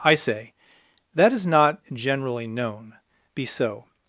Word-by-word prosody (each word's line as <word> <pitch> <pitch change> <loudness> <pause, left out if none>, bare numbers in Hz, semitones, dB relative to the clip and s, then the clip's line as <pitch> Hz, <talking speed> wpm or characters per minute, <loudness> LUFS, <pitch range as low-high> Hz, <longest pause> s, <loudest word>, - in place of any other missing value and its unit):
I 155 -1 +7
say, 115 -8 0 0.6
that 215 - +6
is 240 -7 0
not 150 -3 +4
generally 125 -2 -3
known 110 -1 -7 0.4
be - - -5
so. - - -2
130 Hz, 130 wpm, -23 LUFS, 115-155 Hz, 0.6 s, I